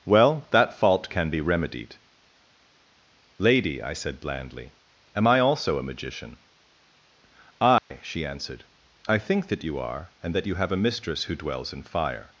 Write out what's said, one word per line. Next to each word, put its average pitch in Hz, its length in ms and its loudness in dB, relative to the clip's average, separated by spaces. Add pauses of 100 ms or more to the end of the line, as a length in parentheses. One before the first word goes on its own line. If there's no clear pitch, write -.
Well, 127 440 6
that 117 240 4
fault 95 380 2
can 82 180 0
be 78 120 -2
remedied." 73 560 -2 (1400)
"Lady," 92 460 2
I 69 100 -6
said 69 260 -8
blandly, 65 520 -10 (440)
"am 107 120 2
I 123 120 6
also 127 380 0
a 67 60 -4
magician?" 65 540 -12 (1200)
"Aye," 117 420 2
she 80 240 -6
answered, 71 400 -10 (420)
"I 110 120 2
think 190 300 -2
that - 140 -4
you 78 140 -4
are, 64 340 -8 (120)
and 85 100 -4
that 92 140 -2
you 95 80 -2
have 92 160 0
a 95 140 0
mistress 101 400 -4
who 87 100 -4
dwells 67 360 -6
in 67 120 -12
fire." 65 460 -6 (120)